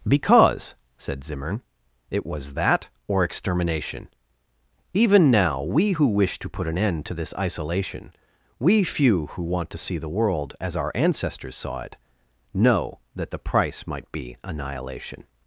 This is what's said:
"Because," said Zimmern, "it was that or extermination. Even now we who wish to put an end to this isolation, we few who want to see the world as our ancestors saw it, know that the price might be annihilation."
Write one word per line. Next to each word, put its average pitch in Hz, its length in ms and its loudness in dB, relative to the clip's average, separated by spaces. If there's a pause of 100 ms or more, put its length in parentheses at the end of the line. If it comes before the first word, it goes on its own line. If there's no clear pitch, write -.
"Because," 135 640 4 (240)
said 69 260 -6
Zimmern, 78 380 -4 (480)
"it 98 160 -2
was 71 300 -6
that 101 340 0 (180)
or 95 160 2
extermination. 85 840 -2 (840)
Even 196 360 6
now 85 340 4
we 135 280 2
who 151 160 2
wish 101 320 2
to - 100 -8
put 87 200 -4
an 82 80 -2
end 90 280 0
to 90 100 -6
this 78 220 -6
isolation, 85 760 -4 (460)
we 202 240 4
few 104 440 2
who - 160 -6
want 85 280 -2
to - 60 -10
see 85 220 -2
the 78 160 -6
world 87 460 0
as 85 160 -4
our 76 180 -2
ancestors 95 640 -2
saw 65 240 -6
it, - 180 -12 (560)
know 95 460 2 (160)
that 90 160 -6
the 87 60 -6
price - 500 -2
might 71 240 -8
be 62 320 -8
annihilation." 69 840 -8 (180)